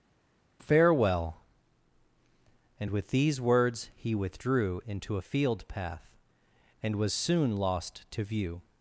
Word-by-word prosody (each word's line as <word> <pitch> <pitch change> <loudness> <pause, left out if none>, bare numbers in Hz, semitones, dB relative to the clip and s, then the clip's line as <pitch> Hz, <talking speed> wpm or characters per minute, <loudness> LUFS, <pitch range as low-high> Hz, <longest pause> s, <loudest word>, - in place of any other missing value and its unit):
Farewell." 110 - +4 1.4
And 105 -1 -5
with 100 0 -3
these 140 +2 +2
words 120 -1 +3
he 115 - -4
withdrew 100 -1 -1
into 100 -1 -6
a - - -4
field 115 0 -1
path, 85 -5 -9 0.7
and 110 -1 -2
was 105 -1 0
soon 145 -12 +2
lost 95 -2 -3
to 110 - -4
view. 95 -5 -5
105 Hz, 115 wpm, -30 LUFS, 95-125 Hz, 1.4 s, Farewell